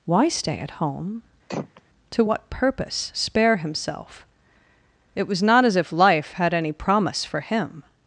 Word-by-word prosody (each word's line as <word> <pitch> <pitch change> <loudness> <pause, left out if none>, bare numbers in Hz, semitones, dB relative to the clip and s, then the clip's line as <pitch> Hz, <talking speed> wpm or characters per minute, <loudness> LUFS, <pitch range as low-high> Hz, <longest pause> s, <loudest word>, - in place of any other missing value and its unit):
Why 180 - +4
stay - - -2
at - - -10
home? 175 +8 -6 0.9
To 230 - +2
what 220 0 -2
purpose 260 +1 -2
spare 225 0 +3
himself? 155 -3 -8 0.9
It 195 -1 -3
was 200 -2 -2
not 235 +4 +7
as 220 -6 +3
if 170 -4 0
life 170 -3 +4
had 175 -1 0
any 160 -2 -1
promise 195 +4 0
for - - -5
him. 215 -10 -4
195 Hz, 150 wpm, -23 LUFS, 165-225 Hz, 0.9 s, not